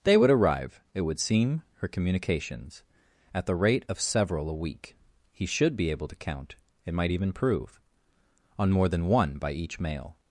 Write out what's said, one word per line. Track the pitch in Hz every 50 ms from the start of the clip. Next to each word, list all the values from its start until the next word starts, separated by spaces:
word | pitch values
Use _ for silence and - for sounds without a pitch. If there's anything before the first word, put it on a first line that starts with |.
| _
They | 101 101
would | 107 117 127
arrive, | 139 123 101 82 71 67 65 64 - - _ _ _
it | 95
would | 87 80 78 -
seem, | - - 110 110 117 131 147 160 - _ _
her | _ -
communications, | - - 98 90 90 92 92 - - 87 76 - - 69 58 60 65 - - _ _ _ _ _ _ _ _ _ _ -
at | 92 -
the | - 92
rate | 85 98 110 123 135 -
of | - 92 -
several | - - - 113 104 87 90 76 76 78
a | 80
week; | 78 82 78 57 - - - _ _ _ _ _ _ _ _
he | _ _ 95
should | 87 - - 143 165 139
be | 101 87 80
able | 76 71 76
to | 71 -
count, | _ - - 73 67 67 - - _ _ _ _ _ _
it | 87 85
might | 85 87 87
even | 87 87 98 95 92
prove, | - 127 131 107 73 - - - _ _ _ _ _ _ _ _ _ _ _ _ _ _ _ _
on | - 101 95
more | 95 95 95 90
than | 82 85 85
one | 87 107 117 98 71 71
by | 73 67 73
each | 73 82 85 - - -
mail. | 87 80 76 69 65 - - _ _ _